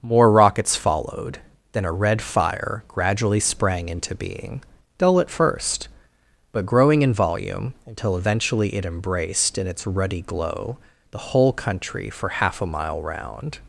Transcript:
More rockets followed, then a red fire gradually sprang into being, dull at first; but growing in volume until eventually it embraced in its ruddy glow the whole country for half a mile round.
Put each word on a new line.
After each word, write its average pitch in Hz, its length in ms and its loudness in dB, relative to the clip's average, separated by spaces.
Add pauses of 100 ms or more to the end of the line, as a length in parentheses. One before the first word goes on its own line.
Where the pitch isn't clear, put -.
More 117 280 8
rockets 107 440 6
followed, - 640 -4 (360)
then 101 120 -2
a 85 60 -2
red 104 320 0
fire 98 640 -2
gradually 101 520 0
sprang 90 480 0
into 85 280 -6
being, - 480 -10 (340)
dull 180 220 4
at - 100 0
first; - 600 -2 (640)
but 101 120 -2
growing 143 360 4
in 135 100 4
volume 98 640 -2 (120)
until 107 300 -4
eventually 107 600 0
it 95 100 -4
embraced 90 720 -4
in 95 100 -2
its - 180 -8
ruddy 92 360 -2
glow 85 560 -6 (340)
the - 220 -10
whole 131 180 6
country 98 580 -6
for - 200 -6
half - 320 -2
a 87 100 -4
mile 78 300 -4
round. 78 560 -10 (100)